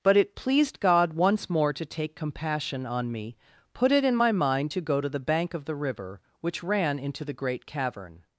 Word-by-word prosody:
But 195 +1 +7
it 200 0 +4
pleased 275 +2 +2
God 175 -4 +5
once 190 +6 +2
more 155 -4 +2
to 150 +3 -6
take 155 0 -6
compassion 150 -4 -4
on 120 0 -3
me, 115 +1 -7 0.4
put 255 +3 +3
it 280 -1 +5
in 255 -2 +4
my 235 0 +5
mind 145 -6 +1
to 185 +5 -3
go 145 -4 0
to 145 - -2
the 140 -1 -4
bank 165 +5 0
of 150 -4 -6
the 155 - -4
river 110 -10 -6 0.2
which 170 +1 -4
ran 170 -7 +1
into 140 +2 -6
the 145 - -5
great 130 -3 -4
cavern. 100 - -6
150 Hz, 215 wpm, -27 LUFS, 135-180 Hz, 0.4 s, But